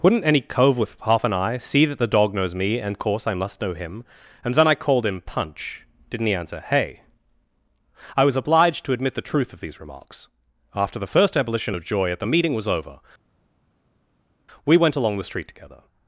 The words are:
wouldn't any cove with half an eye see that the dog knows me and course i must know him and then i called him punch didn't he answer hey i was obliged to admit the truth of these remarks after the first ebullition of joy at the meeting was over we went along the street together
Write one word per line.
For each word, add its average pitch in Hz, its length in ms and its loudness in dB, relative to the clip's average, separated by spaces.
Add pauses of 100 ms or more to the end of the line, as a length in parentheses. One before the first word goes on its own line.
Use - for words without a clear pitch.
wouldn't 208 240 4
any 151 160 4
cove 127 360 2
with 113 240 -2
half 110 220 4
an 110 100 0
eye 98 240 0
see 139 280 2
that 147 140 -6
the 120 80 0
dog 104 260 2
knows 92 220 -2
me 101 240 -2
and 104 180 -6
course 107 300 -4
i 107 60 -2
must 95 280 -6
know 95 120 -4
him 87 300 -10 (400)
and 120 120 -4
then 156 120 6
i 151 80 4
called 127 300 0
him 95 160 -4
punch - 640 -10 (260)
didn't 113 160 -4
he 104 80 0
answer 85 320 -8
hey 98 340 -2 (1120)
i 135 100 4
was 135 100 2
obliged 160 500 2
to 135 80 -2
admit 127 220 -2
the 110 60 -4
truth - 320 -4
of 87 80 -16
these 78 180 -12
remarks - 480 -18 (480)
after 101 240 -2
the 98 80 -4
first 185 280 2
ebullition 113 400 -2
of 87 120 -6
joy 95 260 0
at 90 80 -4
the 101 80 -4
meeting 156 300 0
was 107 140 -4
over 76 320 -4 (1600)
we 156 120 6
went 165 200 4
along 107 200 0
the 95 60 -4
street 90 240 -8
together 69 360 -20 (260)